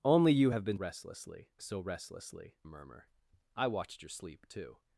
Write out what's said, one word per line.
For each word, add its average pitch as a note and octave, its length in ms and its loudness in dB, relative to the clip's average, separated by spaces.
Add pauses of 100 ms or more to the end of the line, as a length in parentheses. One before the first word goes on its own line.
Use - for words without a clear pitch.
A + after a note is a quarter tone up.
"Only D#3+ 300 8
you C3+ 160 6
have A#2 140 0
been G2+ 140 -2
restlessly F2 840 -10
so G2+ 220 -8
restlessly," - 800 -10
a - 40 -20
murmur; D2 440 -18 (460)
"I C3 120 0
watched G#2 340 -4
your - 80 -18
sleep, - 380 -14
too." C#2 300 -12 (200)